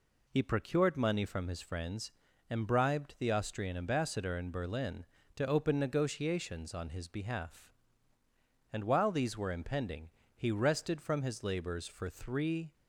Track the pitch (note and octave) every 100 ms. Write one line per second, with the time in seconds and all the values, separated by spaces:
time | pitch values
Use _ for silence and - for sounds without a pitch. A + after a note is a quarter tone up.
0 | _ _ _ C3+ - A2 - E3+ F#3 C#3+
1 | A2+ G#2+ G2+ G2 F2+ F2 - E2+ E2+ G#2
2 | - _ _ _ _ A2+ G#2+ B2 C3 D3
3 | C#3+ - A#2+ G#2+ - - G2 F2 F2 C3+
4 | D#3+ - F#2 F2 F2+ F2+ F2 A#2 A#2 F2
5 | E2+ _ _ - C3+ D3 D3+ C#3+ C#3 D3
6 | D3 - D3+ F3 - E2 D#2+ F2 D#2+ F2+
7 | E2+ G#2 G2+ A#2 D#2+ - - _ _ _
8 | _ _ _ _ _ _ _ A2 G#2 D3
9 | G#3+ E3 B2 G#2+ G2 E2+ E2 C#3 A2 D#2
10 | D#2+ _ _ _ A#2+ G#2 C3+ D#3 - D#3+
11 | - D3+ C3 G#2+ G#2 F#2 F2 F2 - -
12 | F2+ - - C3 D#3+ E3 E3 _